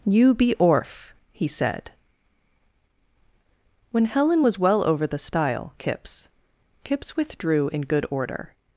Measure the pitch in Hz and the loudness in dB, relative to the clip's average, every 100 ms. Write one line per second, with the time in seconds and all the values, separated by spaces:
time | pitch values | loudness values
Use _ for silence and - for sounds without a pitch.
0 | 208 208 254 240 247 - 175 143 - - | 2 4 4 4 0 4 4 4 0 -20
1 | - _ _ _ 151 - 120 85 - _ | -20 _ _ _ -6 -2 -4 -4 -14 _
2 | _ _ _ _ _ _ _ _ _ _ | _ _ _ _ _ _ _ _ _ _
3 | _ _ _ _ _ _ _ _ _ 226 | _ _ _ _ _ _ _ _ _ 0
4 | 226 277 294 339 262 190 180 214 - 151 | 0 2 2 4 2 2 2 2 2 0
5 | 151 143 - 170 143 117 - _ - - | -2 -6 -4 -2 -2 -4 -8 _ -6 -6
6 | - - - _ _ _ _ _ - 285 | -10 -16 -18 _ _ _ _ _ -6 -6
7 | - - 311 - 165 156 143 147 139 151 | -6 -6 -6 -6 -2 0 0 -4 -2 -4
8 | - 135 131 - - _ _ | -2 -6 -6 -8 -12 _ _